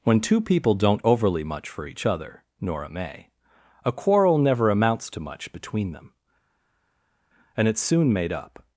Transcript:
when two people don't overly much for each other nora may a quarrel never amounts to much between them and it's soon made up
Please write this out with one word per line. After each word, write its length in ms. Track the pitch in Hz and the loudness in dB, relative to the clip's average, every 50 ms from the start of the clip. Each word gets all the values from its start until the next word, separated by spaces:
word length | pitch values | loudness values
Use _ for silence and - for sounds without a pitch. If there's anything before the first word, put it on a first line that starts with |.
| _ | _
when 160 | 120 113 110 | 4 2 2
two 220 | 110 - 220 233 | 4 2 0 0
people 320 | 220 - 185 170 - 120 104 | 2 2 0 2 2 2 2
don't 320 | 95 107 104 104 - - | 4 4 2 2 4 2
overly 380 | 113 120 113 113 98 87 82 76 | 2 2 4 2 0 0 -2 -4
much 260 | 78 78 76 - - | -6 -8 -10 -10 -14
for 160 | - - 76 | -12 -12 -12
each 220 | 80 - - - | -12 -12 -4 -2
other 380 | 117 92 78 78 - - - _ _ _ _ | -2 -2 -2 -6 -14 -16 -20 _ _ _ _
nora 260 | - 90 80 73 73 | -6 -6 -6 -6 -8
may 400 | 69 78 90 92 78 - - - _ _ _ _ _ _ _ _ _ _ _ _ | -10 -8 -10 -10 -10 -12 -18 -20 _ _ _ _ _ _ _ _ _ _ _ _
a 80 | 127 | -6
quarrel 460 | 123 - - 196 202 202 196 180 165 | -6 -2 0 2 4 4 4 4 4
never 320 | 151 143 139 131 120 113 107 | 4 4 2 2 2 2 2
amounts 400 | 101 101 110 113 113 113 - - | 2 2 2 2 0 -2 -6 -12
to 100 | - 85 | -12 -10
much 320 | 78 71 67 - - - | -10 -10 -12 -14 -16 -14
between 400 | - - - - - 107 104 92 | -14 -16 -12 -6 -4 -4 -4 -4
them 220 | 76 - - - _ _ _ _ _ _ _ _ _ _ _ _ _ _ _ _ _ _ _ _ _ _ _ _ _ _ _ _ _ | -8 -12 -18 -20 _ _ _ _ _ _ _ _ _ _ _ _ _ _ _ _ _ _ _ _ _ _ _ _ _ _ _ _ _
and 100 | - 110 | 0 0
it's 140 | 110 110 - | 2 0 -2
soon 320 | - - 160 170 165 131 | -2 0 2 2 4 2
made 220 | 107 92 85 85 85 | 2 2 0 -2 -4
up 280 | 71 - - _ - _ _ _ | -6 -8 -14 _ -20 _ _ _